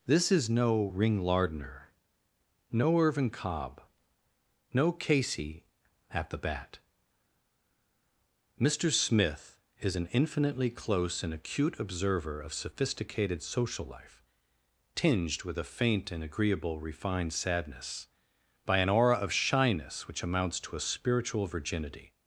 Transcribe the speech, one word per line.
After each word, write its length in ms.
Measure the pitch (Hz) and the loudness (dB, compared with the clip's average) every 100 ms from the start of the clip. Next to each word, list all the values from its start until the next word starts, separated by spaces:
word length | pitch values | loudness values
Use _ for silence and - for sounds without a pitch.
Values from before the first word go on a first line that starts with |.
| - | 4
This 240 | 156 - | 2 6
is 180 | 185 113 | 2 4
no 380 | 117 120 110 101 | 2 4 4 2
Ring 340 | 92 110 104 | 2 2 4
Lardner, 720 | 90 90 90 78 69 - - _ _ _ _ _ _ _ _ | 4 4 2 -2 -8 -14 -20 _ _ _ _ _ _ _ _
no 280 | 117 143 170 | 0 4 4
Irvin 300 | 160 147 127 | 4 2 -2
Cobb, 520 | - 95 80 65 - - _ _ _ _ _ _ _ _ | -2 -4 -2 -4 -8 -20 _ _ _ _ _ _ _ _
no 220 | 123 160 | 2 2
Casey 720 | 170 - 143 123 - 76 80 _ _ _ _ _ | 0 2 2 2 -4 -8 -10 _ _ _ _ _
at 200 | 85 76 | -4 -4
the 80 | 78 | -4
bat. 400 | 78 69 - - _ _ _ _ _ _ _ _ _ _ _ _ _ _ _ _ _ _ | -4 -6 -10 -20 _ _ _ _ _ _ _ _ _ _ _ _ _ _ _ _ _ _
Mister 340 | 127 - 170 | 2 4 0
Smith 680 | - - 110 87 73 - _ _ _ | 2 4 4 4 0 -16 _ _ _
is 160 | 101 90 | -2 -2
an 120 | 87 | 0
infinitely 580 | 123 160 - 143 131 127 | 2 2 2 -2 0 -4
close 540 | 120 - 95 90 - | -4 -2 0 0 -2
and 100 | 87 | -4
acute 460 | 78 - - 147 - | -6 -6 -2 -2 -2
observer 600 | 101 90 98 95 78 76 | -8 -2 0 0 -4 -8
of 140 | 76 | -10
sophisticated 880 | - 90 - 135 - - - 98 87 | -8 -10 -4 -4 -4 -6 -2 -2 -2
social 440 | - - 120 - 80 | -4 -4 -4 -4 -10
life, 360 | - - - _ _ _ _ _ _ _ | -12 -20 -20 _ _ _ _ _ _ _
tinged 480 | - 170 107 82 - | 0 2 4 0 -4
with 160 | 90 85 | -4 -6
a 140 | 80 | -6
faint 400 | - 120 104 92 | 0 2 2 0
and 100 | 85 | -6
agreeable 560 | 78 - 107 92 82 80 | -6 0 2 2 -2 -4
refined 560 | 80 78 98 92 85 | -8 -6 -2 0 -2
sadness, 720 | - 92 87 78 - - - - _ _ _ _ _ - | -2 0 0 -2 -12 -12 -12 -14 _ _ _ _ _ 0
by 120 | 95 | 2
an 120 | 92 | 4
aura 260 | 104 120 113 | 4 4 4
of 160 | 98 | 0
shyness 720 | - - 135 131 87 73 - - | -2 0 2 4 2 -4 -12 -10
which 160 | - | -6
amounts 380 | 87 92 92 - | -2 0 0 -4
to 160 | - 78 | -8 -6
a 40 | |
spiritual 680 | - - 127 123 120 110 95 | -6 -4 0 0 -2 -4 -4
virginity. 640 | 85 78 85 73 - - _ | -4 -4 -4 -4 -10 -20 _